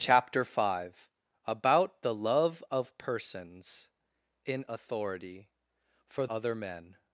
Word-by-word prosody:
CHAPTER 125 0 +7
five. 90 -5 -1 0.3
ABOUT 130 +11 +4
THE 115 - +1
LOVE 155 +10 +3
OF 130 0 -1
PERSONS 90 -4 -6 0.6
IN 135 0 -2
AUTHORITY 95 -4 -6 0.6
FOR 135 - -2
OTHER 115 0 -2
MEN. 90 -4 -9
110 Hz, 100 wpm, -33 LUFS, 95-130 Hz, 0.6 s, CHAPTER